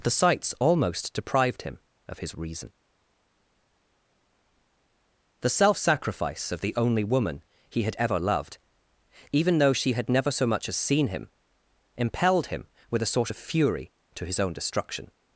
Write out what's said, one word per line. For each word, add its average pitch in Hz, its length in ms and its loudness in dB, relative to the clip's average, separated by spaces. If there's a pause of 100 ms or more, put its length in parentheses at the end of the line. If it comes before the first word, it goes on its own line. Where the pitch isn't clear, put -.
The 120 80 2
sights - 480 2
almost 135 540 2
deprived 127 480 0
him - 180 -10 (280)
of - 120 -12
his - 160 -8
reason. 82 360 -8 (2750)
The 131 80 2
self 202 280 4
sacrifice - 760 -2
of 87 100 -4
the 107 140 -2
only 117 280 2
woman 101 400 0 (260)
he 110 140 -2
had 104 140 -2
ever 110 220 0
loved, 87 380 -2 (760)
even 165 260 2
though 139 160 6
she 127 200 0
had 117 160 -2
never 135 220 2
so 131 140 0
much 113 220 0
as 95 80 -6
seen 143 320 2
him, 76 220 -6 (680)
impelled 175 520 2
him 69 200 -8 (220)
with 113 120 0
a 110 40 0
sort 120 260 0
of 107 80 -8
fury 110 540 0 (240)
to - 100 -8
his 92 140 -4
own 95 140 0
destruction. - 580 -6 (240)